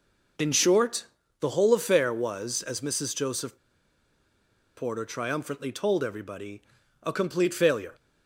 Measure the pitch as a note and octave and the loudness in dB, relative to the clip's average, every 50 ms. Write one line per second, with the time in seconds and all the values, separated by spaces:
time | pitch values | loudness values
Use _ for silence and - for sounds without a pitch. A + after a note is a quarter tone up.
0 | _ _ _ _ _ _ _ - D#3 D3+ C#3 - - F3+ F3+ G#3+ A#3 A#3 - - | _ _ _ _ _ _ _ -4 -2 0 2 4 4 6 6 6 4 2 -2 -10
1 | - _ _ _ _ _ _ _ - C3+ A#2 D#3+ G3 A3 A#3+ G#3 - - F#3+ D#3+ | -12 _ _ _ _ _ _ _ -6 -2 2 4 6 6 6 4 4 4 4 4
2 | C3 B2 A#2 A2+ A#2+ A#2 G2+ G2 G#2+ A#2+ A#2+ - - C3 B2+ - C#3 C#3+ C3 - | 4 4 0 0 -2 -2 -2 -4 -6 -6 -6 -6 -6 -6 -8 -6 -4 -4 -4 -4
3 | D3 B2 - - C#3+ C3 B2 - - B2 _ _ _ _ _ _ _ _ _ _ | -4 -6 -4 -4 -4 -4 -4 -6 -8 -8 _ _ _ _ _ _ _ _ _ _
4 | _ _ _ _ _ _ _ _ _ _ _ _ _ _ _ - C3+ A#2+ A2+ A2 | _ _ _ _ _ _ _ _ _ _ _ _ _ _ _ -8 -6 -4 -4 -4
5 | A2+ - - B2+ A#2+ A#2+ C#3+ D#3+ D#3+ - C#3+ C#3 - C3+ A#2 - - G#3 G3+ F3 | -8 -8 -6 -6 -4 -4 -4 -4 -4 -8 -10 -8 -8 -10 -6 -2 0 0 0 0
6 | C#3 A2+ G2 G#2+ G2+ G2 G2 F#2+ G2+ G2+ G2+ G2+ _ _ _ _ _ _ _ _ | 0 -4 -6 -8 -10 -10 -12 -12 -12 -12 -14 -16 _ _ _ _ _ _ _ _
7 | - D#3+ D3+ - F#3+ E3+ - F3 F3 E3+ F3 - E3+ D#3+ C3+ A2 F#2+ - - _ | -6 -6 -2 -2 -2 -2 2 0 0 0 2 4 4 4 4 2 -4 -10 -16 _
8 | _ _ _ _ _ | _ _ _ _ _